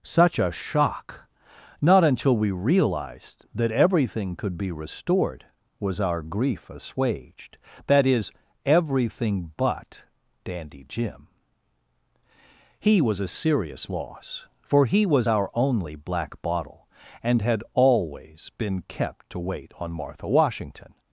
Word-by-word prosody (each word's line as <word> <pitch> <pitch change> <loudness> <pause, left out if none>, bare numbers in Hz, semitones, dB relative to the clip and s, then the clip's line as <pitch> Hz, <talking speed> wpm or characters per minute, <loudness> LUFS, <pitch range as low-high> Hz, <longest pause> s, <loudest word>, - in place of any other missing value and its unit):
Such 175 0 +4
a 90 - +2
shock! - - -2 0.5
Not 180 +4 +7
until 130 -3 +4
we 105 -2 +1
realized 120 - -1
that 115 -1 0
everything 120 - +2
could 90 0 -5
be 95 0 -3
restored 75 -5 -2 0.3
was 95 -1 -3
our 85 -4 0
grief 110 - -3
assuaged - - -5 0.3
that 140 -1 +5
is, 125 -5 +2 0.3
everything 120 - +1
but - - -3 0.4
Dandy 75 -7 -9
Jim. 115 - -6 1.5
He 210 -1 +5
was 110 - +1
a 100 - -2
serious 135 - 0
loss, - - -8 0.2
for 145 -2 +4
he 210 - +3
was 140 - +3
our 105 -3 +2
only 115 - 0
black 85 0 -5
bottle 85 -3 -4 0.4
and 120 0 +2
had 115 0 0
always 90 - +1
been 95 -6 -3
kept - - -6
to - - -7
wait 90 +2 -6
on 85 -1 -6
Martha 75 -3 -8
Washington. - - 0
110 Hz, 125 wpm, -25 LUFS, 85-135 Hz, 1.5 s, Not